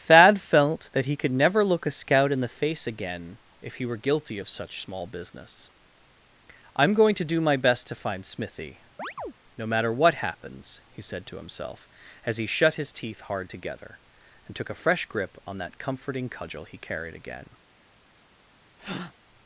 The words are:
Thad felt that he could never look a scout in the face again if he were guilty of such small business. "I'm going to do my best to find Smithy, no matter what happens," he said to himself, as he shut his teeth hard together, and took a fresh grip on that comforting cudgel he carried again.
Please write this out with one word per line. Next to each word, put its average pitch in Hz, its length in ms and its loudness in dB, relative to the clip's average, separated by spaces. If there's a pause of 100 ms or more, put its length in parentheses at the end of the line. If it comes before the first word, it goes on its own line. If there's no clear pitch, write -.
Thad 185 380 10
felt 151 520 2
that 131 120 2
he 143 100 -2
could 143 160 0
never 175 320 4
look 180 220 2
a 147 60 0
scout 139 400 2
in 135 100 0
the 123 60 -2
face 151 400 -4
again 92 500 -8 (240)
if - 140 -12
he 127 100 -6
were 120 120 -4
guilty 131 420 -2
of 95 120 -8
such - 320 -10
small 92 280 -10
business. - 640 -12 (1040)
"I'm 165 180 6
going 214 220 6
to 175 80 -2
do 165 160 0
my 151 160 4
best 127 320 2
to 123 80 -8
find 98 280 -6
Smithy, - 560 -8 (760)
no 113 80 -6
matter 113 260 0
what 143 340 2
happens," - 640 -10
he - 120 -14
said 92 260 -8
to - 80 -12
himself, - 520 -12 (380)
as 110 120 -2
he 110 100 -4
shut 160 260 2
his 147 180 -8
teeth 110 280 -10
hard 95 320 -8
together, - 500 -12 (460)
and - 100 -14
took - 140 -6
a 101 120 -10
fresh 170 220 2
grip - 420 -6
on 98 120 -10
that 90 200 -10
comforting 131 520 -6
cudgel 85 340 -10
he 95 140 -18
carried 82 380 -8
again. 64 340 -14 (2000)